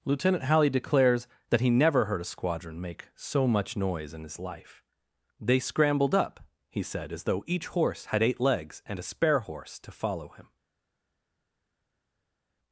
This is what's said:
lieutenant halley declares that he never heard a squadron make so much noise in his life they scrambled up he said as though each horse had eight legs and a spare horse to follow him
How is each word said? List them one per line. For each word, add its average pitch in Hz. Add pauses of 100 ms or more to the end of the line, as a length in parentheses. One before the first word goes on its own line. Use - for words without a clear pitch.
lieutenant 170
halley 151
declares 127 (220)
that 117
he 123
never 131
heard 95
a -
squadron 82
make 87
so -
much 104
noise 82
in 78
his 78
life 90 (560)
they 127
scrambled 147
up - (280)
he 104
said 80
as 85
though 101
each 175
horse 135
had -
eight 117
legs 104
and 101
a -
spare 151
horse 76
to -
follow 87
him - (2250)